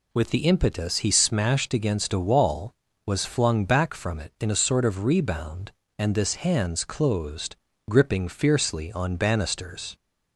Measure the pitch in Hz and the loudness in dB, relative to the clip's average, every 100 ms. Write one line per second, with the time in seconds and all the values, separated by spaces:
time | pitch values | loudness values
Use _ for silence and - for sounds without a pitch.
0 | _ 117 113 123 151 180 113 - 82 - | _ -2 0 0 2 4 2 0 -4 -2
1 | 107 - - 107 107 131 - 120 104 104 | 2 2 2 0 0 0 0 -2 0 -2
2 | - 98 90 135 101 73 113 _ _ _ | -2 -2 2 4 4 0 -8 _ _ _
3 | - 98 - - 117 113 98 127 160 - | -4 -4 -2 2 2 2 4 2 2 -2
4 | 90 78 78 _ 110 101 - 127 120 95 | -8 -8 -10 _ -4 -2 0 2 2 0
5 | 107 185 139 82 78 85 101 _ _ - | 2 2 0 -4 -6 -10 -12 _ _ -4
6 | 107 104 101 - 175 160 87 85 - - | 0 0 0 -2 0 0 0 -4 -6 0
7 | 151 95 76 73 - - _ _ - 113 | 0 0 -4 -8 -10 -12 _ _ 2 4
8 | 147 95 90 - 147 151 - 80 80 87 | 4 0 -2 0 2 2 0 -4 -8 -4
9 | 92 87 104 113 95 - 87 - - - | -4 0 2 2 0 -4 -8 -12 -14 -16
10 | _ _ _ | _ _ _